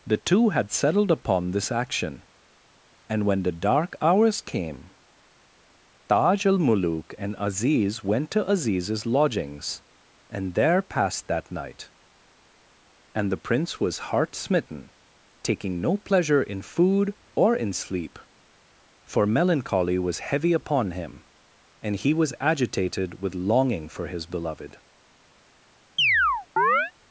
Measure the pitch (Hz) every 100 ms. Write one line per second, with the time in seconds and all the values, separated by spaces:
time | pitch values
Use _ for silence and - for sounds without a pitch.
0 | - 107 - 196 233 156 104 - 147 190
1 | 202 160 - 92 90 95 - 117 123 -
2 | 82 67 _ _ _ _ _ _ _ _
3 | - 110 104 98 90 85 101 135 170 -
4 | 156 190 220 208 - 110 82 67 92 _
5 | _ _ _ _ _ _ _ _ _ _
6 | - 107 147 202 196 190 143 104 87 80
7 | - - 101 104 101 95 123 147 101 110
8 | 98 110 151 220 190 196 127 92 90 107
9 | 117 131 151 104 71 73 - - _ _
10 | _ _ _ 107 95 90 139 180 - 135
11 | 95 - - 82 - 85 67 - - _
12 | _ _ _ _ _ _ _ _ _ _
13 | _ 110 101 95 - 120 165 - 95 -
14 | - 117 160 - - 185 - 73 - _
15 | _ _ _ _ - 104 98 87 110 202
16 | - 190 151 147 - 98 - - 185 196
17 | 202 - _ - 202 233 104 92 - 92
18 | 78 - - _ _ _ _ _ _ _
19 | - 120 104 117 185 156 123 98 90 92
20 | 90 87 - 143 170 165 - 143 104 87
21 | 78 64 - _ _ _ _ _ 107 101
22 | 135 156 151 - 147 156 123 - 92 95
23 | 92 - 95 90 92 120 135 92 78 -
24 | 82 85 82 85 82 78 73 - _ _
25 | _ _ _ _ _ _ _ _ _ -
26 | 1077 - 1077 960 762 855 960 554 659 _
27 | _